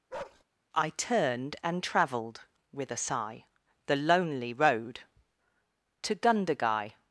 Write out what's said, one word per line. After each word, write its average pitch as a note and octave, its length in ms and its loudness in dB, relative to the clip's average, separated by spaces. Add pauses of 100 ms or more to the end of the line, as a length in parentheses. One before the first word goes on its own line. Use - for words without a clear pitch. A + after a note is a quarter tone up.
(760)
I D#3 160 0
turned C#3 720 -2
and F3 180 -2
travelled B2 640 -2 (280)
with C3 180 -6
a A#2 60 -4
sigh A#2 500 -6 (380)
The D3 100 2
lonely D3 580 2
road B2 500 2 (1000)
to - 100 -4
Gundagai. C#3+ 840 0 (160)